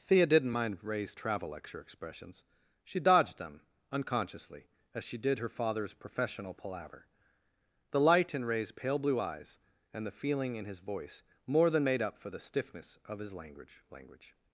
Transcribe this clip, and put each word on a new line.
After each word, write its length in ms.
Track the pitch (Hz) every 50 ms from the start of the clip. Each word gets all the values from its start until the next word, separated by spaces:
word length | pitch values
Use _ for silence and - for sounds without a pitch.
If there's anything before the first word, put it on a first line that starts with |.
| _
Thea 220 | - 190 185 175
didn't 280 | 147 151 156 135 123
mind 300 | 117 120 117 110 101 92
Ray's 320 | - 104 107 107 104 95
travel 380 | - - - 110 107 95 87 78
lecture 320 | 78 78 - - - 80
expressions. 640 | 73 - - _ - 82 78 - 87 90 90 - _ _ _ _ _ _ _ _ _
She 140 | - - 185
dodged 400 | 143 185 185 175 143 - - -
them, 220 | 85 78 73 73 _ _ _ _ _ _
unconsciously, 760 | - 139 135 - 127 117 98 82 - - - - 78 73 - _ _ _ _ _ _
as 100 | 117 -
she 140 | - -
did 220 | 113 110 135 139 -
her 100 | 120 110
father's 460 | - - 117 113 107 110 104 95 -
professional 580 | _ - - _ - 127 110 - - 101 92 87
palaver. 540 | - - 98 92 87 82 76 - - - _ _ _ _ _ _ _ _ _ _ _ _ _ _ _ _ _
The 100 | - 143
light 340 | 143 160 170 180 170 - -
in 100 | 135 123
Ray's 260 | 117 113 113 110 -
pale 280 | - - - 131 139 147
blue 200 | 139 143 131
eyes 400 | 117 101 85 78 76 78 - - _ _ _ _ _ _ _ -
and 120 | 110 110
the 60 | 104
feeling 460 | - - - 143 147 139 135 127 120
in 80 | 110 101
his 160 | 104 98 87
voice 420 | 92 101 101 90 73 71 - - _ _ _ _ _
more 220 | - 139 156 170 170
than 160 | 156 156 143
made 160 | 135 131 123
up 180 | 110 101 - -
for 100 | - 104
the 120 | 90 85
stiffness 580 | - - - 143 123 - - 85 - - - _ _
of 140 | - 107 101
his 140 | 107 104 98
language 500 | 87 80 78 71 71 65 64 - - _ _
language. 460 | - 69 65 65 69 67 - - _ _ _ _